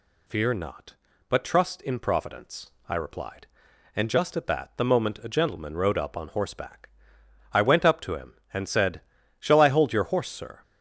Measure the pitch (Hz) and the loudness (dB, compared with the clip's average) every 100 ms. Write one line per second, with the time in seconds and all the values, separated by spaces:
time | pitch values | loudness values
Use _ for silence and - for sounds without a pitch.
0 | _ _ _ 107 117 107 78 - - _ | _ _ _ -2 -2 -2 -6 -12 -20 _
1 | _ _ _ 131 - 170 175 - - 127 | _ _ _ -2 2 0 0 -6 -6 -4
2 | - 85 78 - - - - _ - 85 | 0 0 -2 -14 -14 -18 -18 _ -6 -6
3 | 76 - 60 - - _ _ _ _ - | -4 -10 -12 -14 -20 _ _ _ _ -4
4 | 110 - 180 170 - 71 67 - 123 123 | 0 0 0 -6 -4 -6 -6 -4 2 2
5 | 110 104 117 151 165 92 76 80 98 90 | 2 -6 -4 -2 -2 -4 -8 0 0 0
6 | 73 - 78 107 98 - - - - _ | -4 -8 -6 -4 -4 -6 -16 -16 -20 _
7 | _ _ _ _ _ 101 107 165 170 156 | _ _ _ _ _ 0 4 4 4 2
8 | - 78 64 _ _ 98 98 113 95 87 | -4 -8 -10 _ _ -6 -2 0 0 -2
9 | _ _ _ _ - 151 143 143 143 110 | _ _ _ _ 4 6 6 6 2 0
10 | 95 185 - - - - _ _ | 0 -2 -4 -12 -14 -16 _ _